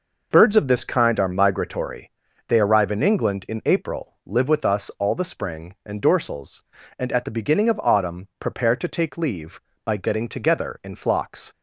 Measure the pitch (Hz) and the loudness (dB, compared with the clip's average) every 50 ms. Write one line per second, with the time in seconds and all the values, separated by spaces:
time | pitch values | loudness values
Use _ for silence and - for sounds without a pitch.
0 | _ _ _ _ _ _ - 165 214 226 202 214 151 127 127 120 - - - 131 | _ _ _ _ _ _ 6 6 6 6 4 2 4 4 2 0 0 -2 0 2
1 | 120 117 113 107 98 92 90 95 98 101 95 98 90 - - 92 80 69 64 62 | 2 2 2 2 0 0 2 2 2 2 2 0 -4 -4 -4 -6 -6 -6 -8 -12
2 | - _ _ _ _ _ _ _ _ - 120 113 104 101 107 107 104 95 104 101 | -14 _ _ _ _ _ _ _ _ 0 2 2 4 4 4 2 2 2 0 0
3 | 131 190 220 160 123 104 98 98 - - 113 110 _ 143 180 - _ - 82 69 | 2 2 2 2 0 0 -2 -2 -6 -8 -8 -4 _ 0 0 0 _ -6 -6 -6
4 | - _ _ _ _ - 101 120 131 135 156 147 - 104 98 101 - - - _ | -8 _ _ _ _ -2 0 0 2 2 0 2 2 0 0 0 -2 -8 -6 _
5 | 101 101 113 147 180 - - - 104 90 80 78 80 90 - _ _ 104 104 104 | -2 -2 0 -2 -4 -6 -6 -6 -6 -6 -6 -8 -10 -14 -16 _ _ -10 -8 0
6 | 107 147 180 175 - - - 71 67 - - - _ _ _ - - - _ - | 2 2 2 2 -2 -6 -8 -10 -10 -14 -18 -20 _ _ _ -20 -20 -20 _ -8
7 | 127 123 - 123 - 123 107 113 104 - 151 190 220 233 220 - - 120 110 90 | -6 -2 -2 -2 -2 -2 -6 -4 0 0 0 2 2 0 -2 0 2 2 2 2
8 | 87 87 87 90 95 _ _ _ - 123 - - 123 117 123 127 - - - - | 2 -2 -6 -8 -14 _ _ _ -6 -6 -4 0 0 0 0 0 -2 -6 -2 -4
9 | 165 156 - 170 170 139 101 82 78 85 - - _ _ _ _ _ 113 107 101 | -4 -4 -2 -4 -4 -2 -2 -4 -8 -12 -14 -20 _ _ _ _ _ -4 -4 -2
10 | - 113 104 110 117 113 - 127 107 156 165 - 80 69 - - - 98 95 - | -2 -2 -2 -2 -4 -6 -8 -2 0 0 0 0 -2 -6 -6 -10 -10 -12 -12 -4
11 | - 120 104 82 65 - - - - - _ _ | 0 0 0 0 -2 -4 -12 -14 -14 -14 _ _